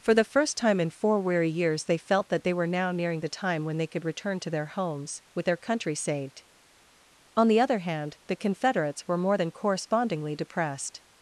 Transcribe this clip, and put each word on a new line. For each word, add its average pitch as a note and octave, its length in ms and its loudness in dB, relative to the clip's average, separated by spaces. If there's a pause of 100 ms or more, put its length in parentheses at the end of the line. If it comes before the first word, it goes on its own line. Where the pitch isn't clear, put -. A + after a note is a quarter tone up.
For A3+ 140 4
the A3 80 6
first D4 340 0
time G#3 220 4
in E3 100 0
four G#3+ 300 2
weary F3 320 2
years D#3+ 320 0
they E3 160 0
felt G3 300 0
that E3+ 140 0
they F3+ 120 0
were F3 100 0
now F3+ 260 0
nearing E3+ 280 -2
the D#3+ 100 -4
time E3 360 -4
when D#3+ 120 -4
they D#3+ 80 0
could D#3 180 -6
return F3+ 360 -4
to E3+ 100 -8
their D3+ 160 -2
homes D3+ 560 -6 (140)
with F3 100 -4
their F3 140 2
country A3+ 360 -4
saved. C#3+ 520 -6 (880)
On A3+ 140 6
the A3 100 8
other B3 200 2
hand, D#3+ 380 -6 (100)
the F#3 100 -2
Confederates G3 720 0
were F3 80 2
more F#3+ 200 2
than E3+ 140 0
correspondingly F#3 840 -2
depressed. D3+ 680 -6 (200)